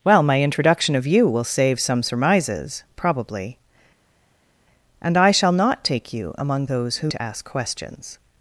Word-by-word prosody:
"Well, 205 -2 +6
my 140 -2 +2
introduction 150 +2 +2
of 130 0 -1
you 210 +8 +4
will 120 -5 -1
save 130 +1 0
some 125 -1 0
surmises, 140 - -1
probably; 120 - -5 1.4
and 170 +1 -1
I 190 +2 +7
shall 190 -2 +4
not 185 +2 +1
take 130 -7 -2
you 115 -2 -8
among 140 0 -3
those 120 -3 -3
who 155 -1 -4
to 120 - -6
ask 115 -3 -8
questions. - - -8
140 Hz, 155 wpm, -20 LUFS, 120-170 Hz, 1.4 s, I